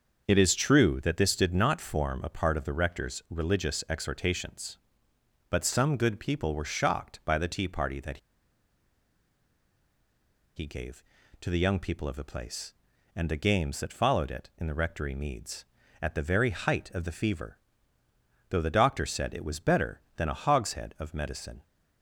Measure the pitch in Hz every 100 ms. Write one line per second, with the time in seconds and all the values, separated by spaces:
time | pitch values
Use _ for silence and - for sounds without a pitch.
0 | _ _ - 98 92 - - 143 98 67
1 | 85 82 98 - 92 90 120 - - 82
2 | 69 65 - - 82 78 71 73 87 -
3 | 64 - _ 85 82 98 76 - - -
4 | - 71 90 87 - - - - _ _
5 | _ _ _ _ _ 87 - - 143 131
6 | 117 101 - 147 80 76 78 - - 87
7 | - - - 78 87 - 90 - 67 69
8 | 71 69 _ _ _ _ _ _ _ _
9 | _ _ _ _ _ _ _ _ _ _
10 | _ _ _ _ _ - 73 - 62 -
11 | _ _ _ - - 87 92 95 - 82
12 | 73 71 67 - 58 - - _ _ _
13 | _ - 82 76 104 101 71 - 85 -
14 | 123 117 67 62 - - 82 73 82 -
15 | 71 67 73 62 - - - _ _ _
16 | 78 - 73 95 123 87 - 135 - 95
17 | 85 - 110 92 53 - _ _ _ _
18 | _ _ _ _ _ 90 80 104 117 -
19 | 78 - 64 - 87 73 - 170 60 -
20 | _ - 80 - - 143 107 - 57 -
21 | 76 78 71 65 - - _ _ _ _